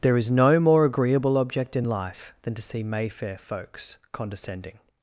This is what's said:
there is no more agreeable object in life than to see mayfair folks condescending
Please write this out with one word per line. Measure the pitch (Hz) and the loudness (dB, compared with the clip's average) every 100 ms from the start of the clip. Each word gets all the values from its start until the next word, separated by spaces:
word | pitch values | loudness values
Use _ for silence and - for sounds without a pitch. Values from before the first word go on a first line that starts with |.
there | 131 123 | 4 2
is | 117 | 2
no | 127 131 165 | 4 6 6
more | 165 160 | 6 6
agreeable | 139 131 123 139 135 135 | 4 2 2 2 2 0
object | 127 135 127 | 0 -4 -4
in | 135 | -4
life | 120 104 92 - - _ | -2 -4 -6 -12 -20 _
than | - | -8
to | 110 | -6
see | - 117 | -6 -6
mayfair | 110 107 110 - 107 95 | -6 -4 -6 -6 -10 -10
folks | - 98 95 - - - _ | -10 -10 -10 -14 -16 -16 _
condescending | - 107 101 - 92 92 - _ _ | -10 -8 -8 -10 -10 -12 -18 _ _